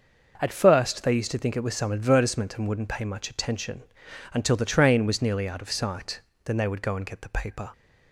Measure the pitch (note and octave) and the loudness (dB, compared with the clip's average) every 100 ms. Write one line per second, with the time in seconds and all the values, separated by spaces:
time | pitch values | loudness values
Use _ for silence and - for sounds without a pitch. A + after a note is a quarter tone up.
0 | _ _ _ - C#3 - F#3+ C#3+ B2 - | _ _ _ -6 -6 6 8 8 4 -2
1 | C3+ A#2+ A2 B2 C3 - A#2 - A2 G#2 | 0 0 0 -4 -2 -2 -6 -4 -4 -2
2 | A#2 C3 A#2+ - G2 - G#2+ G#2+ G#2+ - | 4 4 4 -2 -6 -4 -4 -4 -6 -6
3 | G#2+ G#2+ - - - A2+ - - - _ | -6 -8 -8 -6 -4 -4 -6 -12 -18 _
4 | - - - B2 - A#2 A2+ - C#3+ A#2+ | -20 -18 -6 -4 2 0 2 4 6 6
5 | G#2+ A2 A#2 G2+ G2 F#2 - - G#2+ F2 | 2 0 0 -2 -4 -8 -8 -4 -4 -6
6 | - - _ _ - A2+ G#2 G2 G#2 F#2+ | -10 -12 _ _ -4 -2 -2 -2 -4 -6
7 | F#2+ - - - G#2 - G2+ - _ _ | -8 -12 -8 -6 -6 -10 -14 -16 _ _
8 | _ | _